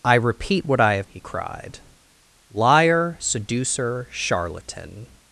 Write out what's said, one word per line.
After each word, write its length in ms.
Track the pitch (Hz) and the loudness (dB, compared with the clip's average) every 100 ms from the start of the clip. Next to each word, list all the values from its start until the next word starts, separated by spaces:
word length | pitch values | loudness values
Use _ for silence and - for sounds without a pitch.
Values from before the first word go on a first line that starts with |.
I 120 | 123 | 4
repeat 500 | 123 117 - - 190 | 4 4 -2 -2 -2
what 160 | 151 127 | 2 4
I 140 | 110 | 4
have," 120 | 101 98 | 2 -4
he 120 | 92 | -14
cried." 600 | - 92 82 - - - - _ _ _ _ _ _ | -10 -8 -8 -10 -14 -18 -20 _ _ _ _ _ _
Liar, 640 | 101 117 151 165 165 170 165 | 0 4 6 6 2 0 -4
seducer, 880 | - 117 104 120 131 - 120 123 123 | -4 -4 -2 -2 -2 -2 -4 -4 -8
charlatan 960 | - - 98 85 87 - - 82 95 120 - _ | -8 -2 0 -2 -8 -12 -16 -14 -16 -18 -20 _